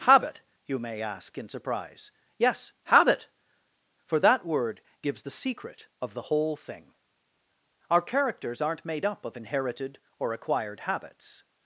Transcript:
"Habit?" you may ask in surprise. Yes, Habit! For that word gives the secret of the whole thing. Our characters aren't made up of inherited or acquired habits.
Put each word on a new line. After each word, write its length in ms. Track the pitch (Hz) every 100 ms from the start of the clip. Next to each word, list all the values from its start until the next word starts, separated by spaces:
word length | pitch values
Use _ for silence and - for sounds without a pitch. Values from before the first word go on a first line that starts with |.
"Habit?" 360 | - 262 - - _ _
you 140 | - 131
may 220 | 117 110
ask 360 | 110 101 - -
in 100 | 110
surprise. 640 | - - 113 82 73 - _ _ _
Yes, 340 | 240 - - _
Habit! 420 | - 277 302 - - _ _ _ _ _ _ _ _
For 120 | 156
that 240 | 190 247
word 380 | 170 151 117 104 _ _
gives 200 | 143 127
the 80 | 139
secret 580 | - 262 - 92 - - _
of 100 | 120
the 100 | 107
whole 320 | - 151 156
thing. 380 | 151 - 92 - _ _ _ _ _ _ _ _ _ _
Our 140 | 170
characters 580 | 170 262 277 - 120 120
aren't 240 | 151 160
made 200 | 170 156
up 200 | 196 208
of 120 | 117 117
inherited 600 | 110 139 131 120 135 139 _ _
or 140 | 123
acquired 480 | 113 - 139 107 104
habits. 640 | - 185 80 _ - - _ _